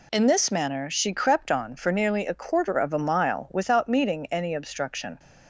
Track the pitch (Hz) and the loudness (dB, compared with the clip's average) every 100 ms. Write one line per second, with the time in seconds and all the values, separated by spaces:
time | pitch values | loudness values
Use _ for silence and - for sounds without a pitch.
0 | - 214 233 370 - 185 143 139 143 - | -2 2 4 4 2 0 0 -2 -4 -2
1 | 208 185 - 277 - 135 113 131 180 190 | -2 0 2 2 2 -2 -2 -4 0 2
2 | 214 208 - 175 - 330 349 - 147 151 | 2 0 -2 -6 -2 0 0 0 0 0
3 | 151 170 151 95 - 190 190 233 - 254 | 2 2 2 -2 -4 -4 2 2 4 0
4 | 254 156 - 170 175 156 143 - 135 - | 0 -2 -4 -4 -2 -4 -6 -8 -6 -6
5 | 101 78 - - | -10 -12 -20 -20